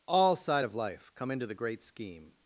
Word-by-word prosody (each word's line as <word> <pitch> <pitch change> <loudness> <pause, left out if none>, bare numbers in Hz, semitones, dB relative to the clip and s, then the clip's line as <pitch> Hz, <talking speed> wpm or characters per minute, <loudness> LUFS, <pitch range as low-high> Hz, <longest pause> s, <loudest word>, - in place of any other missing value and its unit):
All 185 +1 +7
side 150 -6 +2
of 115 -4 -3
life 110 -4 -5
come 125 0 -6
into 130 -2 -2
the 110 -2 -7
great 115 0 -4
scheme. 85 -8 -13
120 Hz, 220 wpm, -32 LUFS, 110-145 Hz, -, All